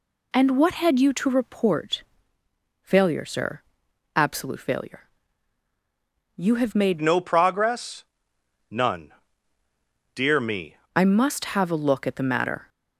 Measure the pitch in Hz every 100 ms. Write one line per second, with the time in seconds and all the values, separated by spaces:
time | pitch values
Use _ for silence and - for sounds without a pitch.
0 | _ _ _ 254 269 262 330 - 339 254
1 | 277 254 277 262 247 - 220 156 - -
2 | _ _ _ _ _ _ _ _ _ 190
3 | 190 135 139 - - - _ _ _ _
4 | _ - 147 - 135 - - 123 - -
5 | _ _ _ _ _ _ _ _ _ _
6 | _ _ _ - 180 240 240 208 196 165
7 | 156 175 175 170 180 185 220 240 - -
8 | _ _ _ _ _ _ _ 113 123 90
9 | 73 _ _ _ _ _ _ _ _ _
10 | _ - 135 151 113 101 76 _ _ -
11 | 190 202 277 - - 202 175 160 143 135
12 | 135 - 131 123 117 - - _ _